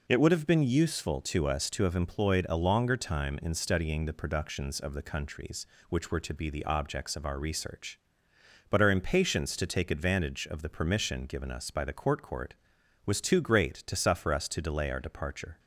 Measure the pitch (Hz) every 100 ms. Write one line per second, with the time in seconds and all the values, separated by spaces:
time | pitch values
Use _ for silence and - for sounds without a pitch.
0 | - 123 156 175 151 165 135 131 160 -
1 | - 69 - 92 69 69 - - 95 87
2 | 87 - 101 92 85 82 90 107 123 127
3 | - 76 71 71 82 80 - 85 80 78
4 | 78 76 78 78 73 - 69 - 71 69
5 | - 76 73 - - - - _ _ 87
6 | - 85 - 76 80 73 - 76 71 69
7 | - 76 73 69 78 80 - - - -
8 | _ _ _ _ - - _ 101 104 95
9 | - 185 185 90 69 - 87 - 87 73
10 | 90 95 76 69 - 80 80 - 80 95
11 | - 65 65 69 67 62 - - 71 -
12 | 139 147 - 64 62 - _ _ _ _
13 | - 104 - 185 139 110 71 - - 92
14 | 104 87 - 71 - - 80 76 71 65
15 | 73 - 71 - 76 -